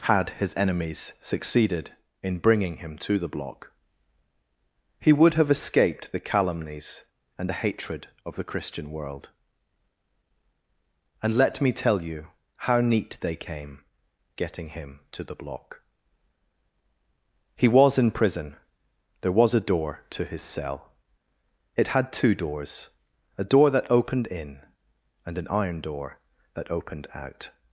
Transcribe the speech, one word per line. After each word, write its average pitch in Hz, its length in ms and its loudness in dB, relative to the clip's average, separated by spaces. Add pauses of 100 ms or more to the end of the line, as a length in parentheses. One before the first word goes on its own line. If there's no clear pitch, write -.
Had 98 260 2
his - 260 -4
enemies 87 600 0
succeeded 95 720 2 (320)
in 92 160 -4
bringing 101 380 2
him 80 220 -12
to 104 200 0
the 85 100 -4
block, 71 420 -10 (1300)
he 156 140 6
would 156 220 6
have 147 160 4
escaped 110 600 2
the 92 80 -4
calumnies 82 840 -2 (340)
and 92 140 -4
the 82 100 -6
hatred - 480 -4 (180)
of 85 120 -8
the 92 80 -6
Christian 80 460 -6
world. 71 400 -10 (1900)
And 110 140 0
let 127 260 2
me 131 120 2
tell 107 280 0
you 80 260 -8 (360)
how 123 160 2
neat 117 400 0
they 85 160 -4
came 73 460 -12 (560)
getting 82 320 -6
him 71 320 -12 (100)
to 87 140 -10
the 76 100 -12
block. - 460 -12 (1800)
He 123 100 4
was 131 320 6
in 120 120 4
prison, 85 440 -2 (640)
there 92 140 -2
was 113 200 6
a 117 80 4
door 80 500 -4
to - 120 -4
his 80 180 -8
cell 69 500 -4 (840)
it 117 140 2
had 127 220 0
two 110 240 2
doors, 73 540 -6 (480)
a - 80 -2
door 143 240 6
that 131 200 0
opened 123 380 2
in 73 320 -10 (680)
and 85 120 -6
an 85 120 -6
iron 90 320 -2
door 73 380 -10 (360)
that - 160 -8
opened 80 420 -6
out. - 380 -12 (220)